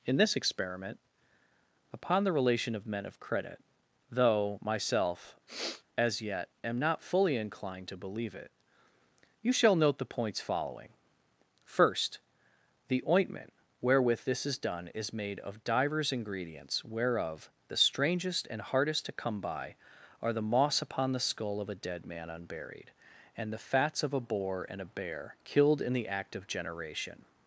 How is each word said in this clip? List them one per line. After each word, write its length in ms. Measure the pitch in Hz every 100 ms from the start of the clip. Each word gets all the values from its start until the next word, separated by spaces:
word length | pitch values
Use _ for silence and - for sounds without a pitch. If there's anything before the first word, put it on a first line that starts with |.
| -
In 100 | 135
this 180 | 214
experiment, 600 | 139 - - 92 92 95 123 _ _ _ _ _ _ _ _ _
upon 300 | - - 185
the 80 | 202
relation 420 | 156 127 120 -
of 120 | 110 110
men 180 | 101
of 140 | 98 -
credit 400 | - 107 - - _ _ _ _ _
(though 480 | 120 123 107 101 101
myself, 720 | 107 107 - 117 90 87 - - - - - - _ -
as 260 | 120 104
yet, 260 | 107 92 - _
am 140 | 117 120
not 260 | 151 160
fully 320 | - 185 196 123
inclined 500 | 107 - 98 92 92
to 80 | 92
believe 380 | 95 104 113
it), 160 | 90 65 _ _ _ _ _ _ _ _ _
you 120 | 226
shall 240 | 254 226 175
note 220 | 151 139
the 80 | -
points 340 | - 110 -
following: 540 | - 87 73 60 - _ _ _ _ _ _ _ -
first, 520 | - 151 92 - - _ _ _ _ _ _ _
the 160 | 127 -
ointment 460 | 180 - - - _ _ _
wherewith 420 | 123 135 123 117
this 220 | - 120 147
is 100 | 131
done 320 | 110 87 87
is 180 | - 107
made 260 | 113 101 101
of 240 | - 104
divers 480 | - 117 143 151 143
ingredients, 680 | 127 107 95 85 76 71 -
whereof 680 | 113 113 127 113 82 80 - _ _
the 80 | -
strangest 720 | - - 143 180 180 175 -
and 120 | 113
hardest 420 | 104 131 147 151
to 80 | -
come 300 | - 123 104
by 320 | 87 78 69 - - - - -
are 100 | 117
the 80 | 110
moss 400 | 107 120 147 -
upon 320 | 131 - 131
the 80 | 131
skull 400 | - - 107 104
of 80 | 104
a 140 | 95
dead 240 | 92 87 85
man 240 | 85 82
unburied, 600 | 82 85 82 67 - - _ - - - -
and 160 | 110
the 60 | 110
fats 440 | - 135 151 -
of 120 | 143
a 60 | 135
boar 460 | 120 104 95 92 -
and 100 | 98
a 60 | 92
bear 500 | - 90 76 73 -
killed 380 | - 143 147 151
in 100 | 120
the 160 | 127 104
act 260 | 98 98
of 120 | 101 95
generation." 800 | 92 85 82 80 - - 87 - _